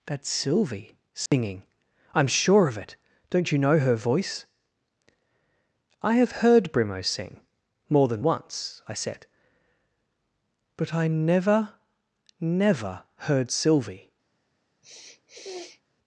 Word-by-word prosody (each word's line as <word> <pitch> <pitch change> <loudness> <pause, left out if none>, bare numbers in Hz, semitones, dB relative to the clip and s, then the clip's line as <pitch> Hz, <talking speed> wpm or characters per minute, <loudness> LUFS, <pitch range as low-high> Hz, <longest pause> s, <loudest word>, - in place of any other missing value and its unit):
That's 145 -1 -8
Sylvie 135 - -2 0.2
singing! 110 -10 -2 0.5
I'm 155 - +4
sure 185 - +5
of 130 - -6
it! 100 -4 -13 0.3
Don't 180 -2 0
you 145 - +2
know 140 +4 +4
her 130 -5 +2
voice?"" 120 - -3 1.5
I 220 +2 +1
have 240 -2 +2
heard 230 -7 +6
Brimo 100 - -2
sing, - - -4 0.5
more 140 -2 +4
than 115 -3 -5
once," - - -3
I - - -10
said:" - - -7 1.5
but 160 0 -5
I 165 0 0
never 185 +7 +1 0.6
never 165 - -1
heard 130 -5 -1
Sylvie." 130 -14 0
150 Hz, 105 wpm, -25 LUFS, 120-180 Hz, 1.5 s, heard